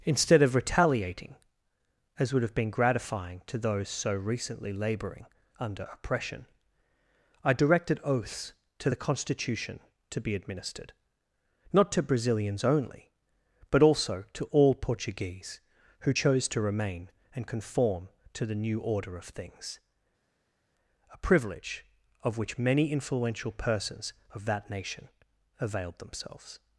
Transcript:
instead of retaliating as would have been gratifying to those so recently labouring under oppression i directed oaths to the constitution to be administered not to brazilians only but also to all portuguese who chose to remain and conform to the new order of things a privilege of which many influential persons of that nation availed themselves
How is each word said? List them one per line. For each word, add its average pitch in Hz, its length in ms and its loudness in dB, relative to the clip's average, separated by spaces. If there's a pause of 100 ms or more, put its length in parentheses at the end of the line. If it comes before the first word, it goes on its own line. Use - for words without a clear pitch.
instead 160 380 6
of 131 140 4
retaliating 123 800 2 (800)
as 131 160 0
would 131 80 4
have 113 140 -2
been 110 160 0
gratifying 104 760 0
to - 140 -6
those 104 280 0
so - 240 -4
recently 110 640 -4
labouring 104 540 -4 (320)
under 107 240 -6
oppression - 640 -6 (1000)
i 135 80 4
directed 156 500 4
oaths - 520 -4 (240)
to - 120 0
the 139 80 2
constitution - 840 -4 (320)
to 120 100 -4
be 113 140 -4
administered - 580 -10 (800)
not 196 200 6
to 170 100 2
brazilians 110 600 2
only 135 480 2 (600)
but 147 100 8
also 139 440 6 (100)
to - 160 -6
all 143 240 8
portuguese 95 840 -6 (400)
who 139 120 2
chose 131 380 2
to 117 120 -2
remain 101 480 -2 (240)
and 117 140 -6
conform 104 640 -2 (240)
to - 120 -4
the 110 100 -4
new 110 260 -2
order 98 360 -4
of 87 80 -14
things - 540 -14 (1300)
a - 60 -20
privilege - 680 0 (380)
of 113 140 -2
which 110 200 -4
many 143 360 2
influential 120 580 -4
persons - 640 -4 (180)
of 101 140 -14
that 104 260 -4
nation 101 380 -10 (500)
availed 98 400 -4
themselves - 640 -16 (180)